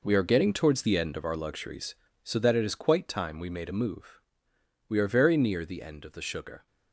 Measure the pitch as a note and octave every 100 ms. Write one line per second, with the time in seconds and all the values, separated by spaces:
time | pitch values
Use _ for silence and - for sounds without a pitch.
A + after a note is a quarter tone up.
0 | G2+ G2+ F2+ A#2+ G3+ G3 D#3 C3+ A2+ F2+
1 | E2 D#2 D#2+ E2 D#2+ C#2+ B1+ C#2 - -
2 | _ _ - A#2 A#2+ A#2 G#2+ - - F3
3 | - - E2 D#2 F2+ F2 E2+ G2 A#2 D#2+
4 | - - _ _ _ _ _ _ _ G#2+
5 | G2+ A#2+ D3+ D#3+ A#2 F2+ E2 F2+ D#2 D2+
6 | D#2 E2+ - E2+ - E2 _ _ _